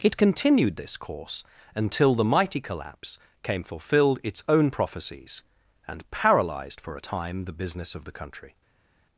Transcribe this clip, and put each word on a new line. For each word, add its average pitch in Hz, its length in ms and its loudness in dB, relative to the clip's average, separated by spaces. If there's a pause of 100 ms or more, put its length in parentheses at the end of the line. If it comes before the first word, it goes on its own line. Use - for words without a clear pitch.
It 208 160 4
continued 202 600 4
this - 200 -10
course - 460 -12 (320)
until 117 400 4
the 113 80 2
mighty 151 360 2
collapse - 600 -8 (240)
came 95 200 -4
fulfilled 139 600 0
its - 240 -6
own 151 240 4
prophecies, - 720 -6 (440)
and 80 220 -14
paralyzed 85 720 2
for 78 140 -10
a 69 60 -10
time 90 440 -6
the 87 80 -8
business 85 440 -6
of 76 100 -12
the 76 60 -14
country. - 440 -16 (640)